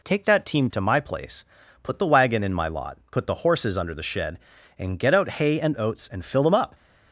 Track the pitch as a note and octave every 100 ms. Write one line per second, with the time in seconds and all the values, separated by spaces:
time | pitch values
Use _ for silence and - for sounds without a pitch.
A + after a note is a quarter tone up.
0 | - G3+ G#3+ G3+ - D3+ B2+ G#2 G2 C#3
1 | - D2 - - - _ - _ - -
2 | F3+ C#3+ B2+ A2+ G2 F2+ D#2+ D#2+ C#2 C2+
3 | _ C3 - F#2 E3+ E3+ A2+ F#2 E2+ D2+
4 | - G2+ D#2 E2+ _ - - - F#2 F2+
5 | - F#3+ F#3 - D3+ D3 D#3 C3+ A2 G#2+
6 | - G2+ - C3+ D3+ G3 - - _ _
7 | _